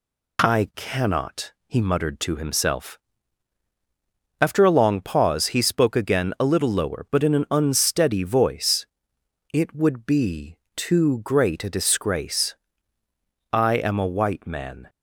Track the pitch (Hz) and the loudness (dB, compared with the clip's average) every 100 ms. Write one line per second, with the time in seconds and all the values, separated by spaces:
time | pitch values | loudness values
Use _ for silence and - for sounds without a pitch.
0 | _ _ _ - 113 113 98 - - 131 | _ _ _ -2 2 2 0 -6 -8 -2
1 | 117 82 64 - - _ _ 131 98 87 | 0 -2 -4 -12 -16 _ _ -2 0 0
2 | 80 71 - 76 78 71 85 65 - - | -2 -4 -6 -4 -4 -2 -2 -4 -8 -20
3 | _ _ _ _ _ _ _ _ _ _ | _ _ _ _ _ _ _ _ _ _
4 | _ _ _ _ 160 - 190 156 110 98 | _ _ _ _ 0 4 6 6 4 2
5 | - 156 101 78 - 123 - - 120 127 | 0 2 2 2 0 0 0 2 2 2
6 | 104 92 90 - 139 165 139 98 73 73 | 0 0 -2 -2 0 2 0 0 -2 -6
7 | - 139 151 147 143 147 147 131 - - | -4 0 2 0 0 0 2 0 0 2
8 | 151 101 90 127 95 69 - - - _ | 0 0 0 2 2 0 -4 -4 -6 _
9 | _ _ _ _ _ 143 165 147 156 127 | _ _ _ _ _ -4 -4 0 0 0
10 | 113 147 110 80 73 - _ - - 175 | -2 0 0 -4 -12 -18 _ -14 0 2
11 | 156 123 107 139 113 78 101 92 - - | 2 0 0 2 2 0 -6 -4 -2 -2
12 | 107 85 - - - - _ _ _ _ | -2 -4 -4 -4 -4 -6 _ _ _ _
13 | _ _ _ _ _ 113 113 117 - 101 | _ _ _ _ _ 0 2 0 0 -2
14 | 92 92 104 92 - 78 67 67 62 _ | -2 0 -2 -2 -8 -8 -8 -14 -20 _